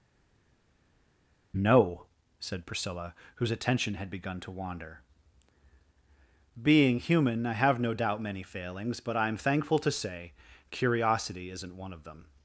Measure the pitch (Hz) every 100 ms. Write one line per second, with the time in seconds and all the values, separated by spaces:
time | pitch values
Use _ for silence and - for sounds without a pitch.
0 | _ _ _ _ _ _ _ _ _ _
1 | _ _ _ _ _ 95 101 127 95 87
2 | - _ _ _ - 92 82 - 98 87
3 | 87 - - - 117 113 - 127 - 92
4 | 95 95 95 92 - 92 92 87 80 80
5 | _ _ _ _ _ _ _ - _ _
6 | _ _ _ _ _ 117 123 151 135 120
7 | - 170 131 113 117 107 135 123 117 113
8 | 113 107 107 98 92 95 90 92 110 113
9 | - 113 110 110 139 147 151 156 151 -
10 | 101 87 87 - - - _ - 127 117
11 | 110 110 - 92 90 92 90 90 95 85
12 | 78 78 82 _